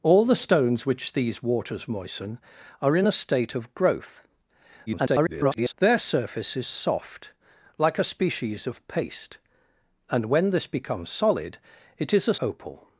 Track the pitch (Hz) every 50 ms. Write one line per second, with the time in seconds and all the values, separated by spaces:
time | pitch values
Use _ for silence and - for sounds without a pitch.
0 | - 160 175 196 226 240 247 - - - 190 156 127 120 120 117 - 139 127 -
1 | - - - 143 123 117 107 - - 117 123 117 - - 113 98 - - 113 98
2 | 90 87 - - 101 104 113 - _ - - - - - - _ - 139 156 180
3 | 196 214 - - - - 156 127 117 - - 127 117 - _ - 180 175 107 64
4 | - - - - _ _ _ _ _ _ _ _ _ - - - - 110 107 87
5 | 139 120 135 143 156 175 160 147 143 135 123 113 120 120 - _ 185 214 240 220
6 | - - - 139 113 - - 113 110 - - 131 120 - - - - 175 120 -
7 | - - - - - - _ _ _ _ _ _ _ - _ - 151 160 - -
8 | 185 - - _ 190 170 - - - 110 107 98 - 127 117 - _ - - 170
9 | - - - - - - - _ _ _ _ _ _ _ _ _ _ _ _ _
10 | _ - - 123 110 110 135 160 185 202 185 165 - - - 123 - - 123 92
11 | 85 - - - 214 220 170 95 78 87 - - _ - - - - _ _ _
12 | 151 - 214 196 - 240 196 - 135 110 90 _ - 80 71 - _ _ _